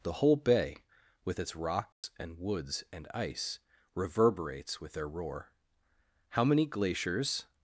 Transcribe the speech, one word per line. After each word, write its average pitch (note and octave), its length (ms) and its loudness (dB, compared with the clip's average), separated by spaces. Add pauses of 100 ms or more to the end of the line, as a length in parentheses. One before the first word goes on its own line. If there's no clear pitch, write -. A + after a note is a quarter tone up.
The E2+ 100 -4
whole D3 220 6
bay, A#2+ 420 2 (480)
with F2+ 120 -2
its F2 180 -6
rocks E2 600 -4
and E2 220 -10
woods F2 520 -4
and E2 220 -12
ice, - 460 -6 (340)
reverberates E2+ 880 2
with D#2+ 120 -12
their D#2 140 -4
roar. D2 460 -8 (760)
How A#2 160 2
many D3+ 200 6
glaciers G2+ 840 -2 (140)